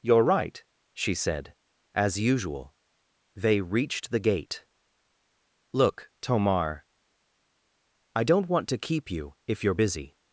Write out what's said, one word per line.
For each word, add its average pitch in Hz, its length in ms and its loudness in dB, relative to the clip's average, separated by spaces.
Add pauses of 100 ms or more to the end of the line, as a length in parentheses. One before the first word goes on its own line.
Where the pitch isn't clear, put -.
"You're 113 200 6
right," 135 420 0 (280)
she - 200 -4
said, 78 400 -4 (400)
"as 101 260 0
usual." 95 540 -2 (640)
They 104 260 2
reached 107 480 -2
the 120 100 -2
gate. 98 460 -2 (1080)
"Look, - 360 0 (120)
Tomar, 95 640 0 (1300)
I 113 100 0
don't 175 240 2
want 170 200 -2
to 127 100 -2
keep - 320 -6
you 76 240 -8 (140)
if 110 160 -4
you're 98 160 0
busy. 90 400 -2 (160)